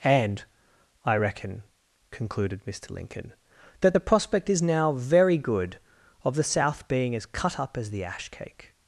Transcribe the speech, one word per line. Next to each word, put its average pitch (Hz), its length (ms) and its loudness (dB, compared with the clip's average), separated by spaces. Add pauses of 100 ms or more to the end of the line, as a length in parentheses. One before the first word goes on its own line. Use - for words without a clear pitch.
"And, 117 420 2 (600)
I 110 120 2
reckon," 104 480 -2 (480)
concluded 101 560 -4
Mister - 260 -12
Lincoln, 90 400 -12 (480)
"that 185 140 4
the 190 80 4
prospect 208 500 2
is 185 100 2
now 160 320 2
very 160 460 4
good 98 400 -2 (460)
of 135 100 0
the 151 80 0
South 147 460 0
being 127 260 0
as 113 120 -6
cut - 340 -4
up 131 180 -6
as 104 140 -6
the 98 120 -6
ash - 260 -12
cake!" - 440 -18 (140)